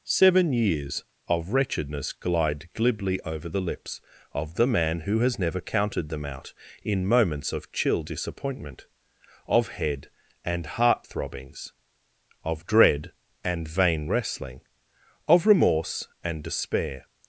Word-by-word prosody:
Seven 185 Hz, -3 st, +5 dB
years 85 Hz, -, 0 dB, 0.2 s
of 85 Hz, +5 st, -1 dB
wretchedness 75 Hz, -, -1 dB
glide 80 Hz, -2 st, -1 dB
glibly 105 Hz, -5 st, +1 dB
over 80 Hz, 0 st, -6 dB
the 95 Hz, +4 st, -2 dB
lips 90 Hz, -, -5 dB, 0.3 s
of 75 Hz, +3 st, -5 dB
the 120 Hz, -, +5 dB
man 85 Hz, -9 st, +1 dB
who 105 Hz, +6 st, 0 dB
has 125 Hz, +1 st, +2 dB
never 90 Hz, -1 st, -1 dB
counted 100 Hz, -7 st, -1 dB
them 75 Hz, -2 st, -5 dB
out 70 Hz, -2 st, -9 dB, 0.3 s
in 95 Hz, -3 st, 0 dB
moments 90 Hz, -11 st, +2 dB
of -, -, -6 dB
chill -, -, +1 dB
disappointment, 75 Hz, -, -6 dB, 0.6 s
of -, -, +3 dB
head 70 Hz, -2 st, -3 dB, 0.4 s
and 85 Hz, -2 st, -2 dB
heart 120 Hz, +7 st, +2 dB
throbbings, 65 Hz, -1 st, -8 dB, 0.7 s
of 80 Hz, +1 st, -4 dB
dread 90 Hz, -10 st, +5 dB, 0.3 s
and 85 Hz, -3 st, -2 dB
vain 80 Hz, -2 st, +2 dB
wrestling, 65 Hz, -4 st, -2 dB, 0.7 s
of 170 Hz, +5 st, +6 dB
remorse 130 Hz, -, +4 dB, 0.2 s
and 80 Hz, -3 st, -4 dB
despair. 70 Hz, -4 st, -2 dB
85 Hz, 130 wpm, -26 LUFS, 75-110 Hz, 0.7 s, of